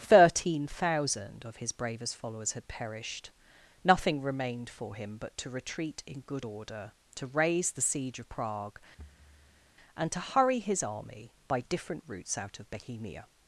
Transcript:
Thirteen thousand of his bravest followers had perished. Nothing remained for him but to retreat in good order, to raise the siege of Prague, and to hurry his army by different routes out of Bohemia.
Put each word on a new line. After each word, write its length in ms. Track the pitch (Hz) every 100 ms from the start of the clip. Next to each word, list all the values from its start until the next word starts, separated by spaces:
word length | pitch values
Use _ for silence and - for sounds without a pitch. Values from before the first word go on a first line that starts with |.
Thirteen 640 | - 208 170 - 175 156 143
thousand 760 | - 175 156 139 107 101 110
of 120 | 117 -
his 140 | 117
bravest 460 | - 120 113 120 -
followers 360 | 120 113 107
had 140 | 120 -
perished. 640 | - 113 110 - - - _ - - - -
Nothing 380 | - 180 190 147
remained 460 | 135 135 127 120 120
for 280 | - 107 101
him 220 | 104 110
but 180 | 117 -
to 140 | -
retreat 520 | 127 - - 160 -
in 180 | - 135
good 240 | - 139
order, 480 | 120 104 110 110 104 _ _ -
to 100 | 131
raise 460 | 143 165 175 175
the 100 | -
siege 380 | - 147 131 123
of 100 | 117
Prague, 500 | - 113 104 104 - - - - - - - - - - - -
and 140 | - 160
to 80 | 180
hurry 400 | - 269 254 254
his 200 | 208 190
army 520 | 107 107 110 110 117 _ _
by 140 | 127
different 440 | 123 175 - 156 -
routes 320 | 95 - -
out 220 | 98 -
of 100 | -
Bohemia. 560 | 107 - 117 110 78 - _